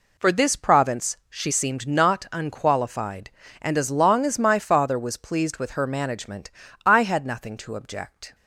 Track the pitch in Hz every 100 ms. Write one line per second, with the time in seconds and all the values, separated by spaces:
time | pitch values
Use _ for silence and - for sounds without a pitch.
0 | _ _ 190 180 277 - - 151 135 120
1 | - - _ - 156 - 135 131 123 147
2 | 165 190 - 165 156 - 156 139 120 -
3 | 107 95 - _ - - 156 151 131 139
4 | 175 226 285 240 220 214 - 156 139 127
5 | 120 - - 165 160 - 127 - 135 135
6 | 139 117 - 101 - - - - 190 220
7 | 214 170 135 117 110 110 - 107 120 101
8 | 92 _ - _